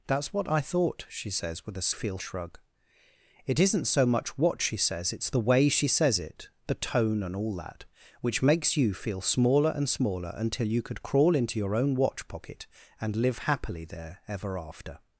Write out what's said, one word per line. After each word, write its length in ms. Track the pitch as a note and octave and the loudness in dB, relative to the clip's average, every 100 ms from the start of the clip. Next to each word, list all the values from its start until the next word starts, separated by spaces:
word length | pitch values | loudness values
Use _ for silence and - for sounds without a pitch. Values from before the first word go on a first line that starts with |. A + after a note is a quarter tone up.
| - | 0
"That's 260 | C#3 D3 | -2 0
what 160 | G3+ F#3+ | -4 0
I 120 | D#3 | 0
thought," 440 | - F3 E3+ - - | 0 0 0 -2 -12
she 200 | - G#2+ | -10 -6
says 360 | - E2+ E2 | -4 -4 -6
with 120 | - F#2+ | -8 -6
a 140 | - | -4
feel 280 | - G#2+ F#2 | -2 -4 -4
shrug. 380 | - F#2 E2+ - _ _ _ _ _ _ _ _ - | -6 -8 -8 -14 _ _ _ _ _ _ _ _ -2
It 140 | B2+ | 2
isn't 260 | F#3+ G3 - | 4 2 0
so 200 | D3 B2 | 2 4
much 320 | A#2 - - | 2 0 0
what 240 | E3 - | 0 2
she 140 | - G#2+ | -4 -2
says 360 | - F2 F2+ | -2 -2 -4
it's 180 | A2 - | -6 -2
the 100 | B2+ | 0
way 280 | A2 B2+ C#3+ | 4 6 6
she 200 | - C#3+ | 4 0
says 320 | - D3+ F#2+ | 2 4 2
it, 300 | D#2+ - - _ - | -4 -12 -20 _ -6
the 60 | |
tone 480 | - - B2+ A2 G#2+ | -4 0 2 2 2
and 140 | F#2 F#2+ | -2 -2
all 200 | A2 F#2 | -4 -4
that, 300 | D#2+ - - _ - _ | -8 -14 -20 _ -20 _
which 220 | B2 - | -4 2
makes 340 | C3 E3 - - | 4 4 2 2
you 160 | A2+ | 2
feel 280 | F#2+ - F#2+ | 0 -4 -4
smaller 500 | - - B2 C#3 D3+ | -2 4 6 6 4
and 180 | - C#3 | 0 -2
smaller 440 | - A#2+ F#2 E2+ | 0 0 0 -6
until 320 | - A2+ - A2 | -2 -2 0 0
you 160 | A2+ | 0
could 200 | - A2 | -2 -10
crawl 320 | - C#3 D#3+ | 0 4 4
into 240 | D#3 A#2 A2 | 4 0 0
your 160 | G2 | 0
own 200 | G#2+ C#3 | 2 2
watch 340 | B2+ C3 - - | 2 0 0 -12
pocket 380 | F2+ - - - - - _ | -12 -10 -14 -18 -20 -20 _
and 160 | G#2+ G#2 | -4 0
live 220 | B2 A#2+ | 0 0
happily 460 | - A#2 - E2 | -2 -2 -2 -6
there 360 | E2 E2 D#2+ F#2 - | -8 -10 -10 -12 -8
ever 300 | G2+ G2+ F#2 | -6 -4 -6
after. 420 | D#2+ - - - _ | -8 -12 -12 -14 _